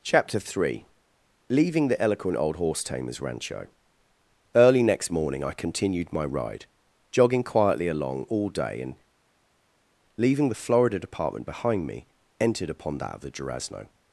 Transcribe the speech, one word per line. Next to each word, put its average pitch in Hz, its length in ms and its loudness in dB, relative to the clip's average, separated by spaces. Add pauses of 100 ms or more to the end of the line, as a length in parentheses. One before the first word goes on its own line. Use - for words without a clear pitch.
CHAPTER - 360 2
three 71 480 -4 (600)
Leaving 156 400 2
the 120 140 0
eloquent 101 340 0
old 76 200 -2
horse 80 280 -2
tamer's 64 380 -8
rancho 60 460 -8 (880)
early 127 260 8
next 107 280 2
morning, 73 340 0
I 69 80 -4
continued 87 580 -2
my 78 140 -2
ride, 62 400 -6 (480)
jogging 123 320 4
quietly 92 420 2
along 69 440 -2
all 104 180 0
day 60 320 -4
and, 64 140 -8 (1200)
leaving 135 320 2
the 110 60 -2
Florida 120 440 2
department 62 480 -6
behind 101 400 -2
me, 58 220 -10 (340)
entered 107 300 0
upon 73 260 -6
that 57 160 -6
of - 80 -14
the 69 80 -12
Durazno. 62 600 -10 (240)